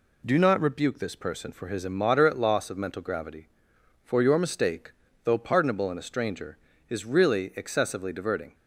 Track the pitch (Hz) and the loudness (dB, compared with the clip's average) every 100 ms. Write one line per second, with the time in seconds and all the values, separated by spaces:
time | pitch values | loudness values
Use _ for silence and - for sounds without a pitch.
0 | _ _ 120 143 185 190 151 135 143 - | _ _ 0 4 6 4 0 2 -2 0
1 | 90 - 92 80 - - 90 98 92 95 | -10 -6 -6 -6 -10 -12 -8 -6 -4 0
2 | 107 127 156 135 110 104 - 95 98 95 | 2 4 4 4 2 2 -2 -8 -6 -8
3 | 90 87 78 78 80 _ _ _ _ _ | -6 -6 -8 -14 -20 _ _ _ _ _
4 | _ 123 123 156 180 - 101 82 - _ | _ 2 4 4 0 0 -2 -2 -14 _
5 | _ _ - 117 - 180 147 101 98 87 | _ _ 0 0 2 2 2 -2 -4 -4
6 | - 127 113 90 76 - _ _ _ 110 | -6 -4 -4 -6 -12 -16 _ _ _ -8
7 | 107 151 180 101 95 - - - 120 101 | 0 4 4 2 -2 -8 -6 -2 -2 -4
8 | 95 85 101 95 76 _ | -6 -4 -4 -4 -6 _